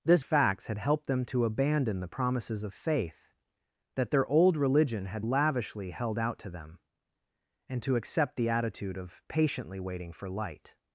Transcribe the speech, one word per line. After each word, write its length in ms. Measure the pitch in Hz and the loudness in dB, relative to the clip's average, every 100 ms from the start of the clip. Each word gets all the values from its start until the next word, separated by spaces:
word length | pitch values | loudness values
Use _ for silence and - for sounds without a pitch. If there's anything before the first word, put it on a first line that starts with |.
This 200 | - 170 | 6 4
facts 480 | - 151 117 95 - | 4 4 4 2 -4
had 100 | 104 | -2
helped 300 | 123 147 - | 0 0 2
them 180 | 127 | -2
to 200 | 123 123 | 0 2
abandon 560 | 117 110 143 151 120 95 | 2 2 2 2 2 0
the 120 | 90 | -4
promises 500 | - 127 127 - 107 | -2 -2 -2 -2 -4
of 120 | 104 | -6
faith 580 | - - 147 82 - - _ _ _ _ _ _ | -6 -2 0 -2 -8 -20 _ _ _ _ _ _
that 160 | - 123 | -4 0
their 160 | 143 - | 2 4
old 280 | 151 180 | 4 4
religion 520 | 160 139 139 151 110 92 | 4 2 4 2 0 -4
had 180 | 104 | -4
lavishly 680 | 113 135 156 131 - 107 95 | 0 2 2 0 -4 -6 -8
held 280 | 82 120 110 | -4 -4 -2
out 200 | 113 - | -2 -4
to 100 | - | -10
them, 300 | 85 78 85 _ _ _ _ _ _ _ _ _ | -10 -12 -18 _ _ _ _ _ _ _ _ _
and 140 | 127 | -4
to 140 | 139 123 | 0 -2
accept 400 | - - 143 - | 0 0 0 0
the 120 | 117 | 0
attitude 480 | 117 113 - 98 92 | 2 -2 -4 -6 -6
of 300 | 90 - _ | -10 -14 _
patiently 540 | 160 156 - 85 95 | 0 0 0 -6 -8
waiting 320 | 92 90 87 | -6 -6 -8
for 160 | - 98 | -10 -8
light. 480 | 95 101 76 - _ _ | -6 -6 -10 -20 _ _